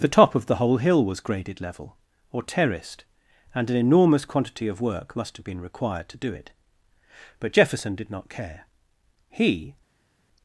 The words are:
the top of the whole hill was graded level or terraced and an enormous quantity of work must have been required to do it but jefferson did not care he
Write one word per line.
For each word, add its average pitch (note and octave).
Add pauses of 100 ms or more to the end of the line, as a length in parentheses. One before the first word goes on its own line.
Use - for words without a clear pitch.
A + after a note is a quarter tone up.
the D3+
top G#3+
of B2
the -
whole A#2+
hill D3
was F#2+
graded F#2+
level F2 (360)
or B2
terraced - (500)
and A#2+
an B2
enormous C#3+
quantity -
of G2+
work G#2+
must -
have -
been F2+
required F2+
to -
do B2
it - (880)
but A2
jefferson C#3
did G#2
not F#2+
care E2 (640)
he C#3+ (680)